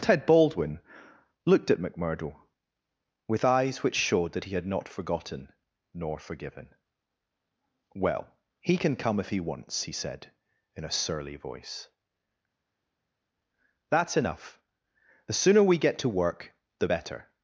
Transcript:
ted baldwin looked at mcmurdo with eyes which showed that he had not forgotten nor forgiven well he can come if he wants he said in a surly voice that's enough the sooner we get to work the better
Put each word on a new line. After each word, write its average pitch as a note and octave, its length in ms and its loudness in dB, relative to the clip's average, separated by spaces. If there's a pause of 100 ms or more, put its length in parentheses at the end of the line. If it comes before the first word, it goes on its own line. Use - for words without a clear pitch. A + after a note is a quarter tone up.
ted F3 240 2
baldwin C#3 540 4 (640)
looked F3 240 4
at - 80 4
mcmurdo E2 560 -4 (920)
with A2 180 0
eyes C3 380 2
which C3 120 0
showed F2 360 0
that F2+ 140 -6
he G2 100 -8
had F2 100 -4
not G2 240 -4
forgotten E2 640 -8 (400)
nor D#2+ 240 -6
forgiven - 560 -14 (1200)
well F#2 420 -2 (260)
he F3+ 160 2
can D3 180 0
come G#2 240 0
if F#2 80 -6
he G2 140 -2
wants - 420 -8
he - 80 -10
said - 400 -10 (420)
in D#2+ 120 -10
a D2+ 60 -8
surly D2 440 -6
voice - 540 -14 (2000)
that's E3+ 260 0
enough G2+ 440 -2 (680)
the - 80 -6
sooner G3+ 300 6
we F3+ 140 6
get D3 200 2
to C#3 100 -2
work F2+ 460 -2 (240)
the F#2 100 0
better D#2+ 440 -4 (140)